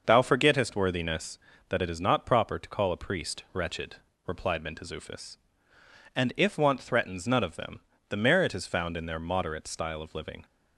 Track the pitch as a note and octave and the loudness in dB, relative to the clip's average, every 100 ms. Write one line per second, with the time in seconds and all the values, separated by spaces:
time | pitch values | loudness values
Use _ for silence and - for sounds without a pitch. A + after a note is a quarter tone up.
0 | - A#2 B2+ C3 D3 C#3 A#2 G#2 F#2 F2 | 8 6 6 4 6 4 0 2 0 2
1 | E2 D#2+ - - _ - _ F2+ F2 E2 | -2 -4 -6 -16 _ -20 _ -2 0 0
2 | F#2+ D3+ - B2 G2+ E2+ - - G2 E2 | 2 0 4 2 2 -4 -6 -2 0 0
3 | - F#2+ - - - F#2 E2 - - - | -4 -6 -6 -10 -8 -4 -4 -4 -10 -12
4 | _ _ - F2 F#2+ D#2+ D#2+ D#2 E2+ D#2+ | _ _ -10 -4 -2 -2 -4 -10 -10 -12
5 | - - - - _ _ _ _ - - | -12 -14 -16 -20 _ _ _ _ -20 -20
6 | - - B2+ - F#3+ - D3 C3 - A#2+ | -6 0 0 2 -2 4 2 2 0 0
7 | F#2 F#2 A2 B2+ F2+ - - - _ _ | 0 -6 0 2 0 -4 -12 -14 _ _
8 | _ G#2 A#2 F#3 D3 G2 - F#2 E2+ E2 | _ 2 4 4 2 -2 -4 -2 -2 -4
9 | E2 D#2+ E2 F#2 E2+ D#2 - - D#2+ D#2 | -6 -6 -2 -2 -2 -6 -10 -8 -6 -6
10 | D#2 D#2 D2 D#2+ - _ _ | -8 -10 -10 -14 -20 _ _